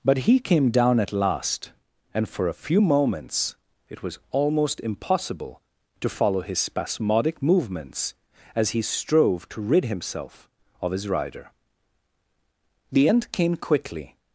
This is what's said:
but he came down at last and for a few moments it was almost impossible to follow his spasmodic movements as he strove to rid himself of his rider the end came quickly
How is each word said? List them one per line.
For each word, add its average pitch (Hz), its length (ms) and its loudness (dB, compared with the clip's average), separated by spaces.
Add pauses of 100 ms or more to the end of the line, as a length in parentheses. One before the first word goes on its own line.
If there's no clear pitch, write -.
but 135 160 4
he 170 200 6
came 143 320 4
down 123 280 4
at 104 140 0
last 98 580 -2 (420)
and 110 140 -2
for 92 200 -2
a 82 60 -2
few - 280 0
moments 143 760 0 (320)
it - 140 -14
was 90 180 -8 (120)
almost 147 480 0
impossible 101 840 -4 (380)
to 123 80 -2
follow 98 340 0
his 90 180 -6
spasmodic 113 840 -2
movements 107 720 -2 (400)
as 110 160 0
he 113 120 -2
strove 110 680 0
to - 120 -10
rid 131 260 2
himself 87 600 -8 (320)
of 90 120 -2
his 98 160 -4
rider 71 440 -4 (1400)
the 135 180 4
end 226 240 0
came 170 240 0
quickly - 600 -4 (180)